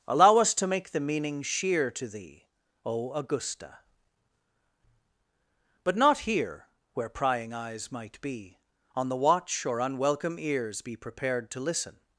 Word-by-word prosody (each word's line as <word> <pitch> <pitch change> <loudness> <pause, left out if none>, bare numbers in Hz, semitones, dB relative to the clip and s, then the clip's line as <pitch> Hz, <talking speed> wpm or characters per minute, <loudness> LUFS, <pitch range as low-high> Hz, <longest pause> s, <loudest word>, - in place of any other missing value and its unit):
"Allow 210 +2 +10
us 220 -2 +6
to 190 - +2
make 190 0 -2
the 160 - -1
meaning 150 0 -3
sheer 170 -2 +1
to 130 - -7
thee, 105 -6 -15 0.4
O 115 +2 -4
Augusta. 150 -2 -5 2.0
But 185 +1 +1
not 285 +4 +6
here, 225 -6 -2 0.3
where 115 - -4
prying 120 -2 -1
eyes 115 0 -8
might 115 -4 -11
be 110 - -9 0.4
on 130 0 -1
the 130 - -2
watch 150 +7 +2
or 115 - -1
unwelcome 140 +6 -1
ears 125 -9 -3
be 120 -2 -10
prepared 120 +1 -4
to 130 - -7
listen. 170 +5 -3
135 Hz, 145 wpm, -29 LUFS, 115-170 Hz, 2.0 s, Allow